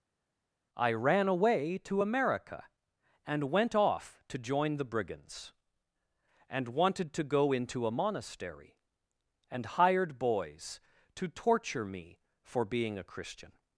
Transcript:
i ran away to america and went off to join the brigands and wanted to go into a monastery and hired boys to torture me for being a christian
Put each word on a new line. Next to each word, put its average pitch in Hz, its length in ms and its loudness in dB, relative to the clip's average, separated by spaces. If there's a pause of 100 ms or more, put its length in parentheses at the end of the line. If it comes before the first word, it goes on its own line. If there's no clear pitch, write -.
(760)
i 117 180 2
ran 160 340 4
away 185 520 2
to 196 220 -2
america 202 680 -2 (600)
and 147 260 -2
went 220 240 2
off 190 520 0
to - 100 -8
join 139 400 0
the 139 80 -4
brigands 87 680 -6 (960)
and 127 220 -4
wanted 170 440 2
to 165 100 -2
go 143 280 4
into 123 360 0
a 110 40 0
monastery 113 880 -6 (720)
and 123 160 -6
hired 180 540 2
boys 92 600 -2 (360)
to 185 120 -4
torture 220 580 -2
me 90 340 -12 (240)
for 120 220 -2
being 107 340 -2
a 90 40 -10
christian - 500 -14 (240)